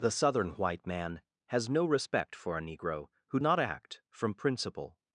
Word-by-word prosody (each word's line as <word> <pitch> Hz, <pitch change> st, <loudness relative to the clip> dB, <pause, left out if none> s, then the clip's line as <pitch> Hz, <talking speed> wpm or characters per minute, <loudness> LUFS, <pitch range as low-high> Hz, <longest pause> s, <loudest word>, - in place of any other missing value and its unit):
The 115 Hz, -, +5 dB
Southern 125 Hz, -, +3 dB
white 90 Hz, -3 st, -1 dB
man 85 Hz, -2 st, -4 dB, 0.3 s
has 120 Hz, -1 st, +1 dB
no 160 Hz, +5 st, +4 dB
respect 145 Hz, -5 st, +2 dB
for 85 Hz, -2 st, -4 dB
a -, -, -2 dB
Negro 80 Hz, -1 st, -5 dB, 0.2 s
who 135 Hz, -, +1 dB
not 160 Hz, +5 st, +5 dB
act 140 Hz, -7 st, -2 dB
from 115 Hz, -2 st, -2 dB
principle. 130 Hz, +5 st, -2 dB
110 Hz, 175 wpm, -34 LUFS, 85-140 Hz, 0.3 s, The